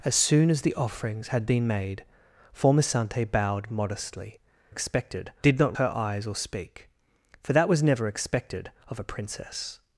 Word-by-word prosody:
As 140 -5 +1
soon 155 +2 +6
as 155 -4 +2
the - - +1
offerings 110 0 -5
had 125 -4 -1
been 120 0 +2
made, 95 -3 -3 0.5
Formosante 120 -5 +2
bowed 100 0 -1
modestly, 105 -3 -6 0.3
expected - - -5
did 145 -2 +6
not 150 -4 +2
her 130 -1 +1
eyes 105 -2 -4
or 105 - -6
speak, - - -7 0.5
for 140 - -2
that 160 +2 +6
was 170 -5 +4
never 130 -8 +3
expected 105 - -4 0.2
of - - -10
a - - -7
princess. 105 0 -8
115 Hz, 155 wpm, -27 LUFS, 105-140 Hz, 0.5 s, soon